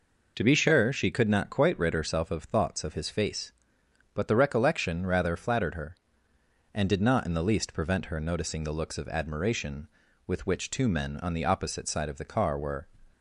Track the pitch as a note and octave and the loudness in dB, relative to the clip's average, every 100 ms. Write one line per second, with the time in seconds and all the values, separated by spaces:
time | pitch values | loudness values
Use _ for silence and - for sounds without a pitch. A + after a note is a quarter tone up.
0 | _ _ _ - G#2+ D3+ - D#3 A2 C#3 | _ _ _ 2 4 6 6 4 4 2
1 | G2+ - G#2+ G#2 - - D#3+ - E2 D#2+ | -2 2 2 2 0 2 2 2 0 0
2 | D#2+ D#2+ E2 D#2+ - A2 E2+ - D#2 D#2 | -2 -2 -2 -6 -2 0 0 -4 -8 -6
3 | D2+ - G#2 - - _ _ _ _ _ | -6 -2 -2 -4 -12 _ _ _ _ _
4 | _ - A#2+ A2+ C#3 A#2 C3 E3 - E2+ | _ -6 2 4 4 4 2 2 -2 -2
5 | F#2 F2+ F2 E2+ - A#2+ E2+ E2 D2+ - | 2 2 2 -2 -2 0 0 -4 -10 -14
6 | _ _ _ _ _ _ _ G#2 F#2+ F#2+ | _ _ _ _ _ _ _ -2 0 2
7 | A2 C3 - E2 F2+ G2+ - - D#2+ F#2+ | 4 2 0 0 2 0 -2 -4 -2 -2
8 | - D#2+ D#2+ E2+ D#2+ E2 D2+ D#2 D#2+ - | -2 -4 -2 -2 -4 -4 -4 -4 -4 -6
9 | D2 D#2 D2+ D2+ G2+ A#2 D2+ C#2 D#2 _ | -6 -4 -4 -2 -2 -2 -4 -8 -12 _
10 | _ _ - F2+ - F2 - - B2+ D#2+ | _ _ -6 -4 0 -2 -2 0 2 2
11 | C#2+ D2 F2 E2 D#2 F#2+ D#2+ - - E2+ | -2 -4 -4 0 2 0 -2 -6 -6 -4
12 | D2+ C#2+ D#2 - F2+ C#2+ C#2+ C#2+ - - | -4 -6 -4 0 0 0 -4 -6 -8 -20
13 | - _ | -20 _